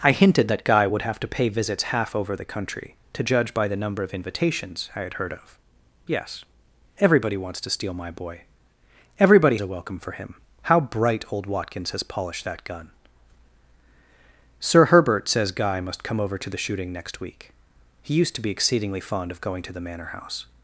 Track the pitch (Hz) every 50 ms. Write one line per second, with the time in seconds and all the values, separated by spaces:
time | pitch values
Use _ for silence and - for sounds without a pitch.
0 | - 143 135 - 196 196 175 - 113 104 110 - - - 113 107 104 98 104 -
1 | - 117 107 - - 110 - - 127 117 101 113 107 107 101 - - - - 120
2 | 110 - - 107 98 98 101 87 95 - - 107 98 - - - - - _ _
3 | _ _ - - - - 131 123 117 110 - 113 107 101 101 98 107 104 101 101
4 | 98 90 - 92 87 95 - - 175 170 156 - - 92 87 - - - - 107
5 | 95 90 - - 92 87 - - - - - _ _ _ _ _ _ _ _ _
6 | _ - 156 98 - - - - - _ _ _ _ _ _ _ _ _ _ -
7 | 202 185 165 131 107 107 101 95 92 92 87 - - - - - 110 98 87 90
8 | 87 85 85 85 92 85 85 - - _ _ _ _ _ _ _ _ _ _ _
9 | _ _ _ - 202 185 208 190 156 143 120 101 101 92 92 87 - - 95 90
10 | - - 90 - 98 - - - _ _ _ _ - - 165 170 147 - - 110
11 | 113 120 113 107 - - - 101 98 101 98 92 80 - - 95 90 - - -
12 | - - - 104 92 87 82 - - 95 85 - _ - 87 85 80 87 _ _
13 | _ - _ _ _ _ - _ _ _ _ _ _ _ _ _ _ _ _ _
14 | _ _ _ _ _ - _ _ _ _ _ _ - - - 170 156 - 175 175
15 | 165 - 110 98 - - - 117 107 95 90 - 110 101 95 92 92 92 - -
16 | - - 113 107 104 95 98 95 - 104 98 95 - - 104 95 92 90 87 87
17 | - - - - 95 87 - _ - - _ _ _ _ _ - _ _ _ _
18 | _ - 143 165 175 - - - 107 107 95 - - - 127 113 107 101 98 95
19 | - - 107 95 90 87 90 - - 104 92 92 87 - 90 90 87 87 85 85
20 | 82 82 - 92 - - - - - _ _ _